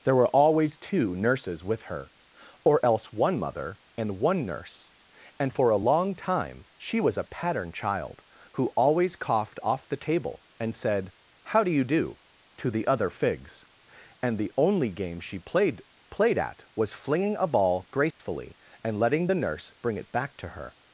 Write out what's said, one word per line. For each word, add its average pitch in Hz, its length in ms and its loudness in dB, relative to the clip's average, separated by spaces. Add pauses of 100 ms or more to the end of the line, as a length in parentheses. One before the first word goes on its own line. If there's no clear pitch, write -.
There 135 120 4
were 123 220 6
always 156 420 4
two 117 360 0
nurses 95 480 0
with 107 200 -4
her, 73 280 -10 (520)
or 151 200 6
else 113 300 2
one 143 240 2
mother 73 440 -6 (140)
and 104 240 -4
one 151 280 0
nurse, - 440 -10 (480)
and 135 140 -2
for 127 160 4
a 104 160 4
long 175 320 2
time 87 500 -4 (120)
she - 240 -2
was 127 160 2
a 92 100 -4
pattern 117 460 -4
child 98 500 -6 (300)
who 127 240 0
always 160 400 2
coughed 110 440 -2
off 120 280 -4
the - 140 -6
table 151 380 -4 (160)
and 113 160 -4
said, 98 380 -2 (320)
"How 220 200 2
do 180 80 0
you 139 120 2
do?" 117 340 0 (380)
to 131 140 -2
the 110 180 0
other 110 220 2
Figs, 76 560 -4 (560)
and 117 160 0
the 104 180 -2
only 156 360 2
game 87 280 -6
she 92 200 -10
played 175 420 0 (300)
played 202 260 2
at 64 280 -6 (100)
was 110 180 0
flinging 190 440 -2
a 180 100 0
ball 95 420 2
gracefully 98 680 -4 (280)
and 107 160 -2
letting 151 300 2
the 185 140 0
nurse 80 400 -4
bring 113 160 -2
it - 140 -10
back 120 320 -6
to 87 60 -10 (100)
her. 64 160 -14 (200)